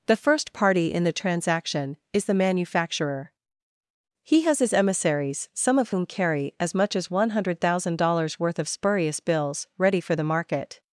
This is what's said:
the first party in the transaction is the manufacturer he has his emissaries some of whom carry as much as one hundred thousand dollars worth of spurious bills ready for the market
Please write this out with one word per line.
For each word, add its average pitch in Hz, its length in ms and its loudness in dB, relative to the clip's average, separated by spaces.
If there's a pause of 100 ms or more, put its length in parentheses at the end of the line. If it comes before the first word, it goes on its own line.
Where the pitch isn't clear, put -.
the 220 100 4
first - 340 0
party 185 400 2
in 175 120 0
the 170 100 2
transaction 165 800 -2 (160)
is 202 140 -2
the 208 80 0
manufacturer 170 1000 -2 (920)
he 320 180 4
has 311 160 2
his 247 160 2
emissaries 151 800 0
some 262 240 2
of 254 140 0
whom 180 160 0
carry 160 520 -2
as 175 160 -4
much 196 220 0
as 180 160 -4
one 208 200 0
hundred 190 280 -2
thousand 175 380 0
dollars 165 420 0
worth 170 200 -2
of 151 100 -4
spurious 185 500 0
bills 147 480 -2 (100)
ready 190 220 2
for 165 160 -2
the 151 80 -2
market 156 580 -4 (160)